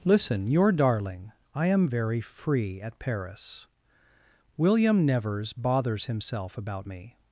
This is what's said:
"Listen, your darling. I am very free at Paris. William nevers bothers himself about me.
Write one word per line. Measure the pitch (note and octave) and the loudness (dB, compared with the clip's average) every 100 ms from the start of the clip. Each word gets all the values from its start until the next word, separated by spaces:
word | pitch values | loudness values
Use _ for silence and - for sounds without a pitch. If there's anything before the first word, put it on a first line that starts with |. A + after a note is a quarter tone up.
"Listen, | F3 G#3 - G2+ G2+ | 6 4 4 -2 2
your | D#3 G3+ | 4 4
darling. | E3 C3+ A2+ G2 F2+ G#2+ _ _ | 4 2 2 -4 -10 -16 _ _
I | C#3 F3 | -2 2
am | G3 F3 | 4 2
very | A#2+ A2+ A#2 | 0 0 -2
free | - - - C3+ G#2 F#2+ | -6 -8 0 0 0 -6
at | A2 _ | -12 _
Paris. | - A2 F2+ G2 - - - _ _ _ _ _ _ _ _ - | -6 -4 -6 -10 -12 -14 -18 _ _ _ _ _ _ _ _ 0
William | E3+ A3+ A3 G#3 D3 | 2 4 4 4 4
nevers | B2+ G#2+ G#2 A2 | 2 0 -4 -6
bothers | - B2 C3 B2 G#2+ - | -4 0 0 0 -4 -4
himself | A2 - A2+ F#2 - | -6 -4 -6 -8 -8
about | G2+ G2 | -8 -8
me. | G2 F#2 G#2 _ _ | -10 -14 -16 _ _